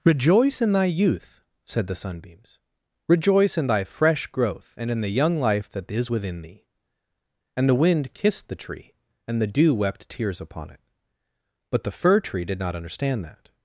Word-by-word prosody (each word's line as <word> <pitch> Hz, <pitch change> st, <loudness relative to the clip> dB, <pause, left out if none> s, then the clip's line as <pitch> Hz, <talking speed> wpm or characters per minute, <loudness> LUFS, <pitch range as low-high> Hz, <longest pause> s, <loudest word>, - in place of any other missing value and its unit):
"Rejoice 180 Hz, -, +5 dB
in 220 Hz, -, +3 dB
thy 195 Hz, -1 st, +3 dB
youth," 185 Hz, +1 st, -1 dB, 0.2 s
said -, -, -3 dB
the 95 Hz, -1 st, -6 dB
Sunbeams; 85 Hz, -2 st, -12 dB, 0.5 s
"rejoice 195 Hz, +4 st, +4 dB
in 160 Hz, -5 st, 0 dB
thy 105 Hz, -5 st, +2 dB
fresh 155 Hz, +10 st, +1 dB
growth, 120 Hz, -5 st, -3 dB
and 115 Hz, +1 st, -6 dB
in 115 Hz, -1 st, -2 dB
the 105 Hz, -, -2 dB
young 150 Hz, +10 st, +1 dB
life 105 Hz, -5 st, 0 dB
that 95 Hz, -2 st, -9 dB
is 120 Hz, +3 st, -2 dB
within 100 Hz, -7 st, -4 dB
thee." 85 Hz, +6 st, -19 dB, 0.9 s
And 130 Hz, +1 st, +2 dB
the 130 Hz, +1 st, +4 dB
Wind 160 Hz, -5 st, +2 dB
kissed 210 Hz, -1 st, -1 dB
the -, -, -7 dB
Tree, -, -, -13 dB, 0.3 s
and 115 Hz, 0 st, -2 dB
the 110 Hz, -, +2 dB
Dew 145 Hz, +8 st, +4 dB
wept 100 Hz, -3 st, -3 dB
tears 105 Hz, -6 st, -4 dB
upon -, -, -12 dB
it; -, -, -23 dB, 0.9 s
but -, -, -1 dB
the -, -, -6 dB
Fir 190 Hz, +4 st, +5 dB
Tree 95 Hz, -, -5 dB
did 95 Hz, +2 st, -5 dB
not 90 Hz, -2 st, -4 dB
understand 100 Hz, +7 st, -4 dB
that. 75 Hz, -, -19 dB
120 Hz, 185 wpm, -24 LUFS, 100-165 Hz, 0.9 s, Rejoice